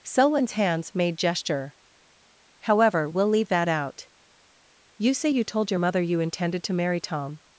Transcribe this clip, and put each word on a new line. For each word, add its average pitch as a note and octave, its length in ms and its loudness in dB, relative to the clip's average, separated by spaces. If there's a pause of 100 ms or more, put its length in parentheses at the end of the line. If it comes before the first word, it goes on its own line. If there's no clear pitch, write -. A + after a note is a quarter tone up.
Selwyn's C4+ 500 2
hands E3+ 420 -2
made F3 220 0
gesture. D3 580 -2 (840)
"However, G#3 500 2
we'll F3+ 200 0
leave G#3+ 220 2
that E3+ 200 2
out. D3 400 -4 (880)
You A#3+ 160 2
say D4+ 160 0
you C4+ 160 2
told G#3+ 280 -2
your F#3 80 0
mother F3+ 260 0
you E3+ 180 0
intended E3+ 440 -2
to - 80 -4
marry F3 280 0
Tom?" D3 400 -8 (180)